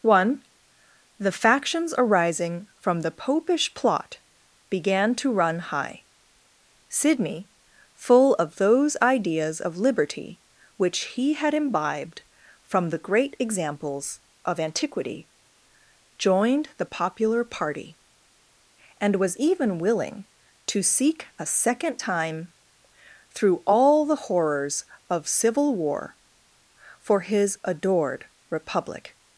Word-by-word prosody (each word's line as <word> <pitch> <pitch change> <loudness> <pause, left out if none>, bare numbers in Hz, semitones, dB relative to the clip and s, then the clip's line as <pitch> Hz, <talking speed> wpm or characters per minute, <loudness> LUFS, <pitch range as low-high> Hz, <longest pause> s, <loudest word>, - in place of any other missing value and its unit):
One 225 +5 +4 0.8
the 200 -1 0
factions 275 - +2
arising 175 -5 +1
from 175 -3 -2
the 165 0 -3
Popish 320 - -1
plot - - -1 0.5
began 195 +4 +2
to 265 +2 -1
run 170 -6 +1
high, 180 - -6 0.8
Sidney, 255 - 0 0.4
full 255 +2 +6
of 165 -1 -2
those 250 +10 +4
ideas 165 -11 +1
of 175 - -5
liberty 260 +6 -1 0.4
which 185 +5 -1
he 275 +5 +1
had 300 0 0
imbibed 290 -4 -2 0.4
from 180 -4 -1
the 165 - -3
great 235 - 0
examples 150 - -4 0.2
of 175 -2 -2
antiquity, 160 - -4 0.9
joined 230 +10 +2
the - - -4
popular 220 +6 -1
party; 235 - -7 1.0
and 205 0 +2
was 190 -2 +1
even 275 - +1
willing 210 +1 -2 0.4
to 200 - -1
seek 295 - +3
a - - -8
second 250 +4 +1
time, 165 -1 -4 0.8
through 195 -5 +1
all 280 +8 +6
the 305 -2 -1
horrors 150 -7 -1 0.2
of 170 -4 -3
civil 270 +4 +2
war, 150 -5 -4 0.8
for 205 -2 +2
his 200 +1 0
adored 180 -4 -1 0.2
republic. - - -6
205 Hz, 110 wpm, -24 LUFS, 175-260 Hz, 1.0 s, full